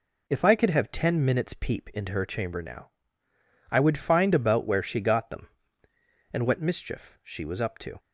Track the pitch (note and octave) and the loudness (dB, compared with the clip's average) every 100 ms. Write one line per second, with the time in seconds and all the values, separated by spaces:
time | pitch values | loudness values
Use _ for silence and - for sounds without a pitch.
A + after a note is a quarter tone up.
0 | _ _ _ C#3+ F#3 A3 G#3+ D3+ G#2+ - | _ _ _ 2 4 6 4 2 0 0
1 | E3 E3+ C3 B2+ - - - A#2 - G#2 | 0 2 2 0 -2 -6 -4 -4 -4 -8
2 | G2 G2 F#2+ - F2+ F2 D#2 A#1+ - _ | -4 -4 -4 -4 -4 -6 -8 -14 -18 _
3 | _ _ _ _ _ _ _ B2 D3+ D3+ | _ _ _ _ _ _ _ 2 2 0
4 | - E3 G3 D#3+ A2+ A2+ - G2 - A#2 | 2 2 4 2 2 0 2 0 0 -2
5 | G#2+ A2 - - - _ _ _ _ _ | 0 0 -2 -14 -16 _ _ _ _ _
6 | _ _ _ - A#2+ - D3+ - - - | _ _ _ -2 0 0 0 -2 -6 -12
7 | - _ - - D#2 F#2 A2+ - - - | -14 _ -14 -10 -6 -4 -4 -6 -14 -14
8 | _ | _